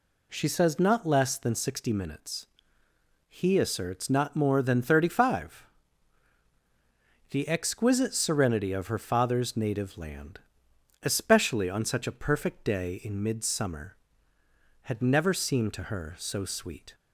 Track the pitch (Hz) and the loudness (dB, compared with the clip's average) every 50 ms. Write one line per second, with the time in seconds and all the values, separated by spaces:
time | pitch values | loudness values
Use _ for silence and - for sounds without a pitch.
0 | _ _ _ _ _ _ - - - 147 - - 175 165 151 - 175 196 233 226 | _ _ _ _ _ _ -8 -4 -4 -2 2 4 2 2 4 4 4 4 4 2
1 | - 160 147 135 131 131 - - - 123 113 - - - 131 - - 123 107 101 | 2 2 4 4 4 2 -2 -4 -2 -2 -2 -2 -4 -6 -6 -4 -4 -2 -2 -2
2 | 92 80 76 - _ - - - - _ _ _ _ _ _ _ _ _ _ _ | -2 -6 -10 -14 _ -12 -12 -12 -12 _ _ _ _ _ _ _ _ _ _ _
3 | _ _ _ _ _ _ _ - - 180 196 180 113 - - - 95 90 95 - | _ _ _ _ _ _ _ -2 2 2 4 4 2 2 -2 -6 -6 -6 -6 -8
4 | - - 131 139 147 147 - 156 143 139 135 139 131 127 123 123 123 - 160 160 | -2 0 2 2 2 0 0 0 2 4 4 2 2 2 2 2 4 4 4 4
5 | 165 170 - - 240 262 165 90 76 80 - - - _ _ _ _ _ _ _ | 4 2 2 2 2 2 2 -2 -6 -10 -18 -20 -20 _ _ _ _ _ _ _
6 | _ _ _ _ _ _ _ _ _ _ _ _ _ _ _ _ _ _ _ _ | _ _ _ _ _ _ _ _ _ _ _ _ _ _ _ _ _ _ _ _
7 | _ _ _ _ _ _ - 139 - 151 165 165 - - - - 220 247 262 247 | _ _ _ _ _ _ -4 -4 -2 -2 -2 -2 -2 -6 -4 2 2 2 4 4
8 | 262 208 - - - - 160 143 139 127 117 107 98 95 95 95 90 - 110 101 | 0 -2 -2 -2 -2 0 4 4 4 4 4 2 0 -2 -2 -4 -2 -4 -4 -6
9 | - - 123 120 123 120 123 123 123 117 - 117 107 107 101 101 101 92 - 85 | -2 0 2 2 2 2 2 0 -2 -2 -2 -2 -2 0 -2 -2 -4 -6 -8 -12
10 | 80 78 71 71 73 76 - - _ _ _ _ _ _ _ _ _ _ _ _ | -12 -12 -12 -12 -14 -16 -18 -20 _ _ _ _ _ _ _ _ _ _ _ _
11 | - 143 - - - - 220 214 - - - 107 95 90 92 107 110 - - 131 | -4 -2 -2 -2 4 6 6 6 6 2 -2 -2 -2 -2 -2 -2 -2 -2 -4 -4
12 | - - - _ - - 147 147 - 180 - - - - 104 95 90 90 90 101 | -4 -6 -8 _ -2 -2 -2 0 -2 -6 -8 -4 -2 -2 -2 0 -2 -4 -6 -8
13 | - 107 101 98 104 110 113 113 110 - - - 110 92 82 73 76 95 - _ | -8 -8 -6 -2 -2 -2 -2 -2 -4 -4 -4 -2 -4 -4 -6 -8 -12 -16 -18 _
14 | _ _ _ _ _ _ _ _ _ _ _ _ _ _ _ _ _ - 127 - | _ _ _ _ _ _ _ _ _ _ _ _ _ _ _ _ _ -10 -6 0
15 | 127 123 131 151 156 190 175 - - - 147 123 113 104 - - 87 - 113 92 | 2 4 4 4 2 2 0 0 -2 0 0 0 0 -2 -4 -8 -8 -6 -6 -8
16 | 80 78 85 - - - - 104 98 - - - - 90 82 - _ - - _ | -8 -10 -12 -12 -10 -8 -6 -6 -6 -6 -8 -10 -10 -12 -12 -12 _ -20 -20 _
17 | _ _ | _ _